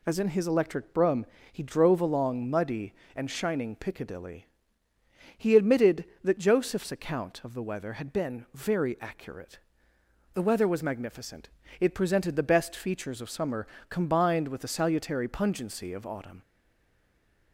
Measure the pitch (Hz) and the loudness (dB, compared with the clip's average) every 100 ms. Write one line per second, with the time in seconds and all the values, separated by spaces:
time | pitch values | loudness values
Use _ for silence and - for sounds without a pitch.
0 | - 165 202 175 170 165 160 139 - 160 | -2 -2 -2 -2 0 0 0 -6 -4 2
1 | 175 127 113 - - - 139 156 165 180 | 2 2 -4 -16 -16 -12 -4 4 6 6
2 | 170 147 131 123 123 156 156 113 98 _ | 2 0 0 -2 0 0 0 -4 -6 _
3 | - - 135 - 175 156 113 107 190 - | -14 -8 -8 -4 -4 -4 -6 -6 -8 -8
4 | 117 90 90 82 _ _ _ _ _ _ | -10 -8 -10 -14 _ _ _ _ _ _
5 | _ _ - - 220 220 202 262 208 160 | _ _ -20 -4 8 8 8 6 6 6
6 | - - 180 190 185 247 247 220 - 127 | -6 -4 -2 2 4 4 2 -6 -6 -10
7 | - 143 92 - 120 123 110 104 101 110 | -6 -6 -6 -12 -12 -8 -6 -6 -8 -10
8 | 139 202 156 123 117 - - 208 131 - | -4 -4 -4 -6 -14 -8 -2 0 0 -2
9 | 113 - - 80 - - _ _ _ _ | -10 -14 -16 -16 -16 -20 _ _ _ _
10 | _ _ _ - 185 226 208 170 151 120 | _ _ _ -2 2 4 2 2 -2 -4
11 | 120 - - 82 - - - - 185 - | -6 -10 -14 -14 -18 -20 -20 -2 0 2
12 | 185 196 180 147 143 170 - - 185 185 | 2 2 2 -2 4 2 2 -8 -6 -6
13 | 139 120 117 - 151 113 104 - - 175 | -6 -10 -10 -6 -4 -4 -8 -16 -8 -4
14 | 170 165 175 165 143 131 131 - 165 160 | 0 2 4 2 -2 -6 -8 -2 0 0
15 | - 139 120 - 208 180 113 - 92 92 | -2 -4 -4 -2 -2 -2 -8 -10 -10 -10
16 | 95 104 95 92 _ _ _ _ _ _ | -10 -12 -12 -20 _ _ _ _ _ _
17 | _ _ _ _ _ | _ _ _ _ _